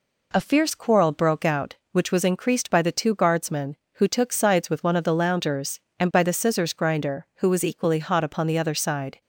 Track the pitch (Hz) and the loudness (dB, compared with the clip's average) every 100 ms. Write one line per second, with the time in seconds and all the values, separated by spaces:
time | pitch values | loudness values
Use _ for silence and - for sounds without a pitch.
0 | _ _ _ 196 - 285 311 - - 214 | _ _ _ -4 2 2 2 -4 2 4
1 | 160 147 160 156 170 147 - - _ 180 | 4 2 0 2 0 -2 -6 -14 _ -2
2 | 175 180 185 180 - 254 - 175 165 - | 0 0 0 0 0 -2 0 0 0 0
3 | 226 208 175 170 - 147 139 147 _ _ | -2 2 2 2 -2 -6 -6 -12 _ _
4 | 196 - 240 - 214 180 - 156 175 175 | 0 2 -2 0 2 2 0 -2 0 0
5 | 165 160 175 180 160 139 139 - _ _ | 0 0 0 0 -2 -4 -6 -10 _ _
6 | 180 180 175 175 226 220 165 - 160 156 | 2 2 2 0 -2 0 -4 -2 -2 -2
7 | 143 139 - _ 190 180 170 - 170 160 | -4 -6 -12 _ 0 0 -2 -2 0 0
8 | 156 175 156 - 160 160 165 151 - 147 | 0 -2 -2 -4 -2 -2 -2 -4 -4 -6
9 | 135 - | -8 -12